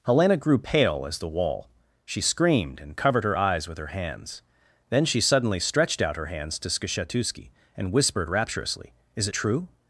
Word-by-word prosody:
Helena 170 +10 +5
grew 145 -1 +3
pale 70 - +2
as 75 +3 -5
the 85 - -7
wall. 85 +2 -3 0.4
She - - -5
screamed 125 - +2
and 75 +1 -16
covered 125 -5 +2
her 105 -2 +1
eyes 95 -5 +1
with 80 -1 -13
her 75 -1 -9
hands. 85 -4 -8 0.5
Then 140 +6 +4
she 130 -7 +2
suddenly 115 -6 +4
stretched 85 - +2
out - - 0
her - - -6
hands 75 +1 -6
to - - -6
Skshetuski 120 -2 -3 0.3
and 95 0 -5
whispered 140 +1 +3
rapturously: - - -3 0.2
'Is 105 -2 0
it 100 - -3
true?" 130 - -1
105 Hz, 180 wpm, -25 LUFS, 80-135 Hz, 0.5 s, Helena